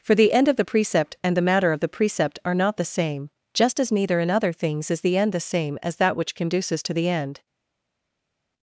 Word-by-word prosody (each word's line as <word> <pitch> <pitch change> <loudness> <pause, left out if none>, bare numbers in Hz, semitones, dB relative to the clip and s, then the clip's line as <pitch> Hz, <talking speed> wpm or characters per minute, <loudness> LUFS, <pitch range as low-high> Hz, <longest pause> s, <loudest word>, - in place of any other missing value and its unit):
For 215 - +3
the 215 -1 +6
end 255 +4 +5
of 290 - +4
the 210 - +1
precept 190 -7 0
and 180 0 +1
the 180 - +2
matter 180 -1 +3
of 155 - -5
the 165 - -1
precept 175 -6 -1
are 180 0 -1
not 195 +4 +1
the 175 - -2
same: 150 -4 -4 0.2
just 240 +4 +2
as 250 -3 -1
neither 195 -4 +1
in 170 +1 0
other 200 -4 +1
things 155 -2 -4
is 165 -2 -2
the 180 0 +1
end 205 +1 +1
the 175 - -2
same 160 -4 -3
as 170 -2 -5
that 185 0 +3
which 165 -2 -4
conduces 175 -2 -2
to 175 - -4
the 165 +1 0
end. 145 -6 -3
180 Hz, 235 wpm, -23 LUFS, 165-205 Hz, 0.2 s, the